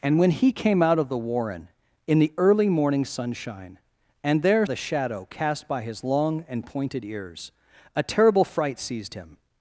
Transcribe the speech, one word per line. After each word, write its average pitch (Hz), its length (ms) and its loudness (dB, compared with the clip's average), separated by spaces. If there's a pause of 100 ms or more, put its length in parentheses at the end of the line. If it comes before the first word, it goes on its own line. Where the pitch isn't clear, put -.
And 147 160 2
when 180 120 4
he 262 200 2
came 208 300 0
out 165 180 4
of 139 100 -2
the 131 80 -4
warren 113 520 -6 (380)
in 156 120 4
the 151 180 2
early 208 320 4
morning 143 360 0
sunshine, 104 760 -10 (440)
and 147 200 2
there 208 220 4
the 139 120 -2
shadow 117 540 -4
cast 151 380 -4
by 131 140 -4
his 113 220 -10
long 156 440 0
and 123 180 -6
pointed 135 380 -6
ears, 101 480 -12 (440)
a 151 80 0
terrible 208 400 6
fright 147 360 -2
seized 110 340 -8
him. 82 240 -14 (220)